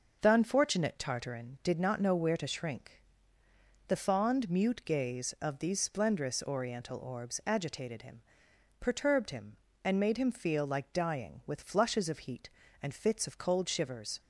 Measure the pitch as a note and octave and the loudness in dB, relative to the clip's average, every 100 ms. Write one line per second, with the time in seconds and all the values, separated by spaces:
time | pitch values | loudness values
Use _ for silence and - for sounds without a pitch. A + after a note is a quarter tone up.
0 | _ _ G#3+ A3+ A3+ C4 C#4+ F#3 D3 - | _ _ 6 6 6 4 4 2 0 -2
1 | - B2 B2 A#2 A#2 C3+ - E3 F#3 - | -4 -4 -4 -8 -10 -4 0 2 2 2
2 | G3 F3+ E3 E3 C#3 - E3+ A#2 - - | 2 4 2 0 -2 -4 -4 -6 -10 -20
3 | _ _ _ _ _ _ _ _ - F#3 | _ _ _ _ _ _ _ _ -2 0
4 | - F#3+ A3 C4+ G#3+ F3+ A3 A#3+ - D3+ | 2 2 2 2 2 2 2 0 0 0
5 | B2 B2 B2 - D3+ C#3 D#3+ G3 - F#3+ | 0 -4 -6 -4 -6 -4 -4 -2 -2 0
6 | A3 G3 C3+ - - C#3 B2 A#2+ - B2+ | 0 2 0 -2 -4 -4 -4 -6 -8 -8
7 | B2+ B2 A#2+ - - G#3+ E3 - B2 A2+ | -8 -8 -8 -6 0 0 -2 -6 -10 -10
8 | A#2+ A#2 _ _ _ _ _ _ - A#3+ | -14 -18 _ _ _ _ _ _ -2 0
9 | C#4+ C#4 G#3 B2 G#2 - _ _ F#3+ G3 | 2 2 2 -8 -10 -18 _ _ 0 2
10 | G#3 A3+ C4 - F3 D3+ C#3+ C#3 - F3 | 4 4 0 0 0 0 0 -2 -2 -2
11 | E3+ D3 F#2 F#2+ - D3 - F#3 A3+ A3+ | 0 -2 -6 -12 -8 -8 -2 2 2 2
12 | E3 D3+ - B2 - - - - C#3+ - | -2 -6 -8 -12 -12 -20 -20 -10 -10 -2
13 | G#3+ A3 - - - F#3 F3+ - C#3 A#2+ | -2 0 -4 -4 0 2 0 -2 -2 -4
14 | G#2+ - | -8 -10